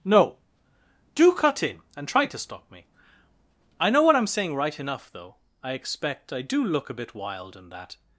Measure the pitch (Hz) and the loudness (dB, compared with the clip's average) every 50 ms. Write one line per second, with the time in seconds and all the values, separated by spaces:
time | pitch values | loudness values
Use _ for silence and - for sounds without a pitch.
0 | _ 185 208 208 156 - - _ _ _ _ _ _ _ _ _ _ _ _ _ | _ 6 6 6 6 4 0 _ _ _ _ _ _ _ _ _ _ _ _ _
1 | _ _ _ - 330 359 349 - - 294 285 - - 123 92 85 _ _ _ 143 | _ _ _ 6 6 6 6 4 2 0 2 0 -4 -6 -6 -10 _ _ _ -12
2 | 147 - - - 190 185 - 113 - - 107 92 _ _ 92 87 _ _ _ _ | -12 0 0 0 0 0 -6 -12 -12 -12 -14 -18 _ _ -20 -20 _ _ _ _
3 | _ _ _ _ _ _ _ _ _ _ _ _ _ _ _ _ 165 196 233 285 | _ _ _ _ _ _ _ _ _ _ _ _ _ _ _ _ 0 2 4 6
4 | 311 330 311 262 220 190 - 214 196 170 143 135 143 156 - - 139 139 135 120 | 6 6 6 4 2 0 -2 -4 -4 -2 -2 -2 -2 -4 -4 -6 -8 -8 -8 -8
5 | - _ _ 90 87 92 _ _ _ _ _ _ - 131 135 131 131 - - - | -10 _ _ -16 -16 -16 _ _ _ _ _ _ -10 -8 -8 -8 -8 -10 -10 -6
6 | - 147 135 - _ - - 127 135 135 254 294 269 196 156 143 - - 117 107 | -6 -6 -6 -8 _ -10 -10 -10 -6 -4 -2 -2 0 0 -2 -2 -4 -6 -10 -10
7 | 120 - _ 104 98 101 98 92 92 95 92 95 92 87 90 90 90 - - _ | -10 -10 _ -10 -10 -8 -8 -10 -12 -16 -18 -20 -20 -16 -16 -16 -16 -16 -20 _
8 | _ _ _ | _ _ _